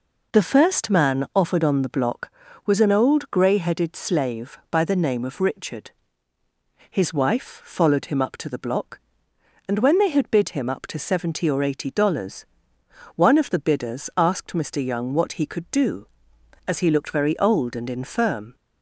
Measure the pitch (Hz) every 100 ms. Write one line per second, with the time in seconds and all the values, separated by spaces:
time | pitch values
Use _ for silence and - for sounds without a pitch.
0 | _ _ _ 214 185 269 349 370 - 185
1 | 139 131 139 196 170 175 156 139 131 139
2 | 120 - - _ - - - 196 214 202
3 | 247 294 - 180 190 202 170 170 170 -
4 | - 165 131 113 123 - _ 160 160 185
5 | 160 123 127 - 190 - - 113 - _
6 | _ _ _ _ _ _ _ _ _ -
7 | 180 156 131 240 - - - - 160 143
8 | - 139 131 - - 127 123 147 - -
9 | _ _ _ _ _ _ - 202 254 370
10 | 392 285 - 214 202 151 120 131 - 156
11 | - 180 175 160 160 139 143 135 135 202
12 | 208 143 95 - - _ _ _ _ -
13 | - - 180 294 - 165 - 147 117 127
14 | - - 170 185 - 170 151 151 127 120
15 | 123 143 - - 151 - 170 277 254 101
16 | - _ _ _ _ _ - 175 175 151
17 | - 151 147 - 208 202 123 120 120 123
18 | - - 233 117 107 _ _ _